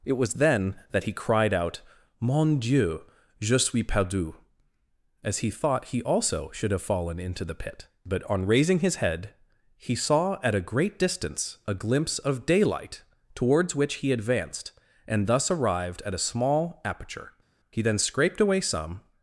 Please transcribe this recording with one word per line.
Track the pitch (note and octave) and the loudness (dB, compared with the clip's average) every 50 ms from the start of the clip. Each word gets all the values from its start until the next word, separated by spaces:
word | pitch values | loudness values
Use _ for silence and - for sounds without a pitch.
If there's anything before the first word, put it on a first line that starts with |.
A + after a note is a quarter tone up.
| - | 0
It | - C3+ | -2 0
was | B2 C3 A2+ - | 0 0 -2 2
then | - C#3 D#3+ C#3 G#2 F#2+ F#2+ F#2+ - - _ | 2 4 4 4 4 2 -2 -4 -6 -12 _
that | - G2 - | -2 -2 -2
he | A2 G2 | -2 -8
cried | - - - A2+ A2 A2 G#2+ G2 | -6 0 2 2 4 4 4 2
out," | F2+ F2 E2+ - - - - - _ _ _ _ _ | 0 0 -2 -4 -8 -18 -20 -20 _ _ _ _ _
Mon | A2+ A#2+ C3 D3+ D#3 D#3 D3+ C#3 | -2 0 2 2 4 4 2 2
Dieu! | A2 A#2 C#3 C#3 G#2+ E2+ D#2+ - - - _ _ _ _ _ _ | 2 2 2 4 4 2 0 -4 -10 -16 _ _ _ _ _ _
je | G#2 G#2 B2 | 0 2 2
suis | B2+ - - - A#2 A2 | 2 2 2 0 0 0
perdu!" | - - G#2+ F#2+ F2+ G2 F#2+ E2+ D#2 - - _ _ _ _ _ _ _ _ _ _ _ _ _ _ _ _ - | 2 2 2 2 2 0 -2 -2 -2 -6 -14 _ _ _ _ _ _ _ _ _ _ _ _ _ _ _ _ -6
as | G#2+ G2+ - | -4 -4 -2
he | - A2 | -2 -4
thought | - - - D3+ C3 - - - - | -4 0 0 0 0 0 -2 -4 -4
he | A#2+ | -4
also | A#2+ C3 E3 A3 A#3 - - D#2 C#2+ - | 0 0 0 0 2 0 -2 -4 -6 -10
should | - - - G2+ | -8 -4 -2 0
have | G2+ F2+ | 0 -2
fallen | - - G#2 F#2 F2 E2+ E2 F2 | 0 -2 -2 0 0 -4 -6 -6
into | F2+ F#2 F2+ - F#2 | -6 -6 -6 -6 -6
the | E2 E2 - | -8 -6 -8
pit; | - - - - - _ _ _ _ | -8 -10 -10 -12 -20 _ _ _ _
but, | F2+ F#2+ F2+ - | -4 -4 -4 0
on | - G#2 F#2+ F#2+ | -2 0 0 4
raising | G2 A2+ B2+ D3+ E3+ F#3 E3+ | 4 4 4 6 4 2 2
his | E3+ F#3 - | 2 0 0
head, | - - F2 D#2+ E2+ F#2+ - - _ - _ _ _ _ _ _ | 0 -2 -2 -2 -2 -8 -12 -16 _ -20 _ _ _ _ _ _
he | _ - - B2+ | _ -4 -4 -4
saw | - - - D3+ D3+ F3 G3 F#3+ - | -2 2 2 2 2 2 0 -2 0
at | - A#2+ G#2 | 0 0 0
a | G2+ F2 | 0 -2
great | - G#2+ B2+ F3 G#3 - | -2 0 0 0 0 0
distance | - F#3 F3+ - - - D#2 C2+ - - - - _ _ | 0 0 0 0 -4 -6 -6 -4 -6 -8 -8 -10 _ _
a | - G2+ | -6 -6
glimpse | F#2 - G#2+ B2 C#3+ D#3+ - - | -4 0 0 0 0 0 -2 -4
of | - - C#3 C3+ B2 A2+ | -2 -2 -2 -2 -2 0
daylight, | - E3+ G3 G#3 C3 E2+ C#2+ - - - - - _ _ _ _ _ - | 2 4 4 4 2 0 -2 -8 -12 -18 -18 -20 _ _ _ _ _ -6
towards | - B2 A#2+ C#3 E3 F#3 F3 - | -2 2 4 4 4 4 2 0
which | C#3 C#3+ C#3+ - | 0 0 -2 -2
he | - - C3+ | -4 0 0
advanced, | B2+ A#2 G2+ A2+ B2+ G#2+ E2 D2 - - - - _ _ _ _ _ _ _ | 0 0 0 0 0 0 -2 -4 -10 -12 -12 -14 _ _ _ _ _ _ _
and | - A2+ G#2+ G2+ | -2 0 0 2
thus | F#2 A#2 C3+ - - | 2 2 2 2 0
arrived | F#3 D#3+ B2+ G#2+ F2+ F2+ F2 F2+ F2+ - | 0 2 2 0 0 0 -2 -4 -8 -8
at | - G#2 F#2 | -8 -6 -4
a | E2+ - | -4 -4
small | - - A#2 B2 C3+ D3 D#3 E3 E3+ - - - | -4 -2 0 0 2 2 2 0 -2 -8 -8 -6
aperture. | G#2 F2+ - - - - - - - _ _ _ _ _ _ _ _ | -6 -6 -6 -10 -12 -12 -14 -14 -16 _ _ _ _ _ _ _ _
He | - A#2 | -4 0
then | G#2+ A2+ G#2+ G2+ | 2 2 2 2
scraped | - - - C3 D3 G3 F3+ - | -2 -2 2 2 2 2 4 2
away | G#3+ G3+ F#3+ F#3+ | 2 4 4 0
some | - - - D#2+ D#2 D#2+ E2+ F#2+ _ _ _ _ | 0 -2 -4 -4 -4 -6 -10 -12 _ _ _ _